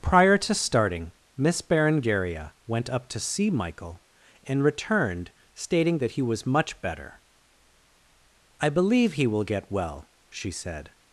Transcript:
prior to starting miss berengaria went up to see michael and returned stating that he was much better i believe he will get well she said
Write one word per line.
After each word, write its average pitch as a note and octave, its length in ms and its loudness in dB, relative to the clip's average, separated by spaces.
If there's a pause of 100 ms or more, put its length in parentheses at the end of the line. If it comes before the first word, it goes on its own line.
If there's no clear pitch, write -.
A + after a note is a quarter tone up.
prior F#3+ 380 6
to A3 140 -2
starting F2 580 0 (260)
miss D#3 240 0
berengaria G#2+ 880 0 (160)
went A#2 220 -2
up B2+ 200 -4
to A#2 100 -8
see - 300 -2
michael F2 520 -6 (420)
and C#3 200 -2
returned C#3+ 680 0 (220)
stating E3 460 0
that B2 120 -2
he C#3+ 140 -2
was A2+ 240 -2
much C#3+ 340 0
better D#2+ 400 -10 (1400)
i D3 80 2
believe G3 440 4
he C#3 140 2
will G#2+ 180 0
get G2 260 -4
well E2+ 360 -4 (220)
she - 220 -8
said D#2 400 -10 (220)